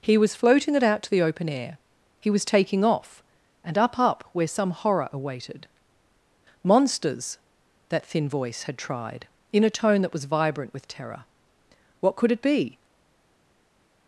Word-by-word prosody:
He 215 -1 +4
was 215 -1 +3
floating 280 +5 +4
it 280 - +3
out 215 -2 +3
to - - -8
the 195 -3 +4
open 165 +1 -1
air; 145 +2 -7 0.4
he 215 - -2
was 205 -2 +2
taking 195 -1 +2
off, 230 - 0 0.4
and 170 +2 -6
up 240 +3 +2
up 245 -2 +2
where 170 -2 0
some 195 +2 -2
horror 180 -4 -1
awaited. 135 -3 -10 1.0
"Monsters!" 245 +7 +2 0.5
that - - -2
thin 160 -4 -3
voice 130 -5 -5
had 150 -4 -9
tried 120 -4 -9 0.3
in 210 +1 +5
a 220 - +5
tone 210 -2 +2
that 180 - -3
was 160 -4 -6
vibrant 155 -2 -2
with 135 0 -14
terror. - - -13 0.7
What 190 +1 +1
could 235 0 +2
it 240 - -1
be? 280 +1 0
190 Hz, 160 wpm, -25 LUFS, 150-220 Hz, 1.0 s, in